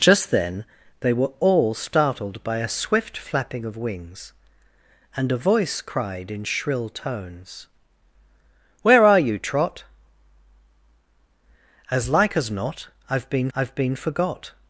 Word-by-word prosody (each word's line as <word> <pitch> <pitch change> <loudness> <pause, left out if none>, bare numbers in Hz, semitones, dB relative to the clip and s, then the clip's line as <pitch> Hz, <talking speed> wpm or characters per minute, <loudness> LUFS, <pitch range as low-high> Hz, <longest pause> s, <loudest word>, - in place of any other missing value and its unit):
Just 195 +2 +7
then 90 +5 -1 0.4
they 125 -1 +2
were 130 +3 0
all 180 -13 +4
startled 130 - -1
by 115 0 -3
a 115 0 -3
swift 220 +1 0
flapping 125 -4 -4
of 110 0 -8
wings, 95 -6 -9 0.8
and 130 -1 -1
a 125 - +1
voice 195 - +1
cried 95 -6 -6
in 105 0 -7
shrill 120 +1 -2
tones: 95 - -10 1.1
"Where 235 0 +9
are 205 -2 +9
you, 115 -10 0
Trot? - - -2 2.1
As 130 -1 0
like 200 +8 +4
as 150 -9 0
not 100 -2 -6 0.2
I've 135 -1 -3
been 130 -1 -1
I've 135 0 -3
been 135 -1 -1
forgot!" 170 +5 -4
125 Hz, 130 wpm, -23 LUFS, 110-150 Hz, 2.1 s, Where